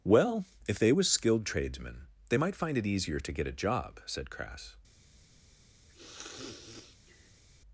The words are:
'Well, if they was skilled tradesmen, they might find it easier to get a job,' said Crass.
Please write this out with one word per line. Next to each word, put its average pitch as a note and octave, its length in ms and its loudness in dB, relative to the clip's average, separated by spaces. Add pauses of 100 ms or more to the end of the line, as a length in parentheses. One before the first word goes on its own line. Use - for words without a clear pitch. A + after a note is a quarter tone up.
'Well, F#3 420 6 (220)
if G#2+ 120 -2
they A2+ 120 6
was F3+ 200 4
skilled A2+ 360 4
tradesmen, B1 640 -6 (220)
they A#2+ 80 4
might F3 200 2
find D#3 220 -2
it G#2 80 0
easier F2+ 340 0
to D2 120 -6
get D2 160 -4
a C2+ 40 -6
job,' - 540 -4
said - 240 -8
Crass. - 480 -12 (3000)